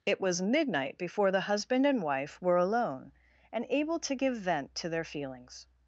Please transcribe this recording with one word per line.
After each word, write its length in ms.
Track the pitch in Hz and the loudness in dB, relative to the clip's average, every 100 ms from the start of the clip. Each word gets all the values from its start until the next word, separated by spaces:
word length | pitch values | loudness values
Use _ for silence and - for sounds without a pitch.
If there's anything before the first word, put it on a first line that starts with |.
It 160 | - 196 | -2 0
was 200 | 190 175 | 0 0
midnight 560 | 190 285 294 151 135 - | 2 2 2 0 -2 -6
before 340 | 175 - 196 | -6 2 2
the 100 | 190 | 2
husband 440 | 190 208 - 254 | 0 -2 0 2
and 180 | 285 262 | 4 2
wife 380 | 156 135 143 - | 0 -2 -4 -2
were 160 | 180 175 | 2 4
alone 540 | 180 233 208 131 - _ _ _ _ | 4 2 0 -4 -10 _ _ _ _
and 140 | 226 - | -8 -2
able 300 | 277 302 330 | 0 0 -2
to 160 | - | -4
give 240 | 262 269 240 | -2 0 0
vent 380 | 185 156 135 - | -2 -2 -4 -8
to 120 | 170 | -4
their 160 | 165 | -4
feelings. 640 | 160 151 139 127 123 - - _ | -4 -8 -8 -10 -16 -20 -20 _